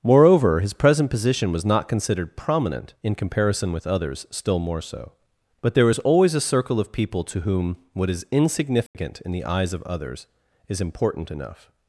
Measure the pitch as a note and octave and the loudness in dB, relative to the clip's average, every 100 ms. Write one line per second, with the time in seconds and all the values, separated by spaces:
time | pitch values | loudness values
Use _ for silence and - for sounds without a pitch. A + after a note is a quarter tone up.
0 | A#2 C3+ D#3+ F#3 A2 E2 G2+ - C#3+ D3+ | 6 8 8 8 4 2 0 2 2 4
1 | C#3 A#2 A#2 C3 G2+ E2 G2 G#2+ - A2+ | 0 0 0 0 -2 0 2 0 0 -4
2 | - F#2 E2 - - D#3+ G#2+ B1+ - _ | -2 -4 -4 -6 -2 -2 -2 -4 -10 _
3 | G#2+ G#2 G2 - G#2 G2+ F#2+ E2 E2+ F#2 | -6 -4 -2 0 0 0 -4 -4 -2 0
4 | D#2 C2+ - - - F2+ E2+ E2 - - | 0 -4 -12 -6 -2 -2 -2 -6 -8 -14
5 | - _ _ _ _ _ A#2+ C3+ A#2 A2+ | -14 _ _ _ _ _ 0 4 4 4
6 | C3 E3 F#3 D#3+ - C3 B2+ A#2 G2+ - | 2 4 4 2 0 -2 0 -2 -2 -4
7 | G#2+ F#2 E2+ F#2 E2 F#2+ F2 F2+ _ F#2 | -2 -4 -4 -4 -2 0 -2 -6 _ -4
8 | F#2 F2 - C3+ D#3 - C#3+ A#2+ - - | -4 -4 -2 0 0 0 0 -2 -2 -10
9 | E2 - - F2+ A#1+ F2+ F#2 F2+ - F2 | -10 -8 -8 -6 -2 -2 -2 -4 -8 -8
10 | C2 B1+ - _ _ _ - F#2 F2 - | -8 -12 -16 _ _ _ -10 -4 -4 -2
11 | A2+ - E2+ D2+ A#1+ - _ _ | -2 -2 -10 -10 -12 -14 _ _